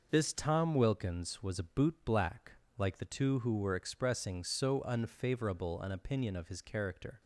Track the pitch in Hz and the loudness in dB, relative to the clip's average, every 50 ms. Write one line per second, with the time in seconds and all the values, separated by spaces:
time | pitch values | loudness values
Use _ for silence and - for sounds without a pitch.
0 | _ _ - 156 151 - - - - 147 156 160 165 165 156 135 120 110 104 - | _ _ 4 4 4 2 -4 -2 0 2 2 2 2 2 4 6 6 6 4 2
1 | - 92 85 87 85 - - - - 95 90 92 87 - _ 131 139 160 156 _ | -2 -2 -2 -2 -4 -6 -8 -6 -6 -4 -4 -4 -6 -2 _ 4 4 4 2 _
2 | - - 110 107 90 82 - - _ - - - _ _ _ - 98 98 - - | -2 2 2 2 2 0 -2 -8 _ -20 -20 -20 _ _ _ 0 0 0 0 -4
3 | - - - - 139 135 135 131 113 120 110 104 101 98 92 90 - - - _ | -10 -10 -2 0 2 2 2 2 2 0 0 2 2 0 0 0 -2 -8 -6 _
4 | 127 127 120 - - 107 92 90 87 - - - 139 131 135 135 - - 123 117 | -2 -2 0 -2 -4 -6 -6 -6 -4 -6 -4 -2 0 0 0 0 -2 -2 -2 -2
5 | 113 110 - - - 123 127 120 - 104 92 87 92 85 85 - - 95 98 90 | -2 -4 -4 -4 -2 -2 -2 0 -2 -4 -2 -2 -2 -4 -4 -4 -4 -6 -6 -6
6 | _ - 139 135 127 107 95 90 85 - 104 - - - - 107 101 95 85 - | _ -4 -2 -2 -2 -2 -4 -4 -6 -8 -10 -12 -10 -6 -4 -4 -2 -4 -4 -8
7 | - - 127 - _ | -12 -14 -14 -14 _